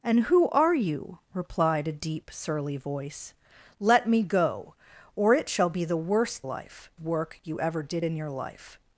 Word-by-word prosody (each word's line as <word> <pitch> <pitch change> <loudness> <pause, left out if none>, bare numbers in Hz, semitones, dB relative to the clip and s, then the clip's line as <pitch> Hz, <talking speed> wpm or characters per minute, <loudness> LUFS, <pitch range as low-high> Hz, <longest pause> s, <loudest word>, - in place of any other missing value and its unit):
'And 235 0 +4
who 350 +9 +5
are 320 +5 +5
you?' 190 - -3
replied 165 -4 0
a - - -1
deep 155 +1 -7
surly 145 -2 -4
voice: 140 +1 -8 0.5
'let 230 +3 +5
me 230 -1 +4
go, 180 -3 0 0.4
or 210 +3 +5
it 280 - +1
shall 180 -3 +2
be 175 0 -3
the 170 0 -1
worst 205 - 0
life 130 -1 -11
work 160 0 -4
you 160 -2 -7
ever 160 -1 -2
did 165 +3 -4
in 165 -1 -1
your 155 -1 -6
life.' 135 -2 -10
165 Hz, 175 wpm, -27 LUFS, 155-210 Hz, 0.5 s, who